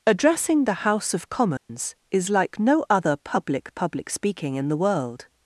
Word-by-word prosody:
Addressing 300 Hz, -, +4 dB
the 210 Hz, -5 st, -1 dB
House 210 Hz, -1 st, +1 dB
of 190 Hz, -, -4 dB
Commons 130 Hz, -, -2 dB, 0.2 s
is 190 Hz, 0 st, 0 dB
like 190 Hz, -3 st, +1 dB
no 280 Hz, +8 st, +4 dB
other 180 Hz, -8 st, +3 dB
public 145 Hz, -1 st, -4 dB
public 175 Hz, -3 st, -5 dB
speaking 180 Hz, -9 st, -3 dB
in 135 Hz, +1 st, -3 dB
the 150 Hz, 0 st, 0 dB
world. 150 Hz, -11 st, -1 dB
190 Hz, 165 wpm, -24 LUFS, 150-215 Hz, 0.2 s, Addressing